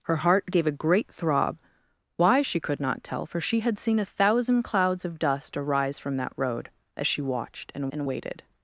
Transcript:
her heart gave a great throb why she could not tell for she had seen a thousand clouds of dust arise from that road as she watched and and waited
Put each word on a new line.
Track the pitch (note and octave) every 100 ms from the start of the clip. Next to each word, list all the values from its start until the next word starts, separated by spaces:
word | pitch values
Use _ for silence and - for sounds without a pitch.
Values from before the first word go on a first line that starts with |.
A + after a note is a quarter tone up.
her | - D#3+
heart | E3+ F#3+ -
gave | F3+ D3+
a |
great | C#3+ D#3 F#3+ -
throb | - E3 C#3+ - D#3+ _ _ _ _ _ -
why | F3 C4
she | - E3
could | - C#3+
not | C3+ -
tell | - C3+ D#3
for | E3+
she | - A3+
had | A3 G#3
seen | - A3
a | G3+
thousand | - G3+ A#3+ A#3+ B3
clouds | A#3 G#3 F#3 F#3
of | E3+ E3
dust | D3+ C3+ - D3
arise | C#3+ C#3 C#3 C#3+
from | D3 C3+
that | B2+ -
road | C3 A#2 - _ _ -
as | -
she | -
watched | C#3 B2 A#2 - -
and | D3+ C3+
and | D3+
waited | C#3+ B2+ G1+ - _ _